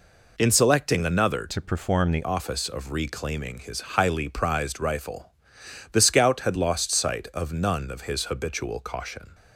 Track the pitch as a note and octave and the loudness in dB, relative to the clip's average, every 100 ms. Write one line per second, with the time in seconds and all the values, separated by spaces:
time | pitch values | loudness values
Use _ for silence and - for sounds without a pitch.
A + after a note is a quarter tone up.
0 | _ _ _ - A#2 - B2 C#3+ - F2 | _ _ _ 2 4 6 6 6 2 2
1 | E2+ F2+ G#2+ C2+ G#1+ - - F2 - F#2 | 2 4 2 0 -4 -8 -4 -4 2 4
2 | F2 D#2+ - F#2 - C#2+ - - C2+ D2+ | 4 2 0 -4 -2 -4 -4 -6 -6 -4
3 | D#2 - D2 D#2 C2 B1 - - - - | -4 -6 -6 -6 -8 -12 -10 -10 -2 2
4 | F#2 D#2+ C#2+ - E2+ D#2 C#2+ - D#2 D2 | 2 2 -4 -2 -2 0 -4 -4 -4 -2
5 | C#2+ - - _ _ - - - - A2+ | -6 -12 -14 _ _ -20 -18 -18 -2 4
6 | - C#3 B2 B2+ A2+ F#2 E2+ E2+ - - | 6 6 4 4 -2 0 0 0 -2 -2
7 | D2+ A#1 - - D#2+ E2 G2+ D#2+ C2 C2 | -2 -4 -6 -6 -4 0 0 0 -4 -8
8 | - C#2 - B1+ D#2 - A#1+ A#1 - B1 | -6 -4 -4 -4 -4 -4 -6 -6 -6 -8
9 | - - - - _ | -8 -14 -18 -20 _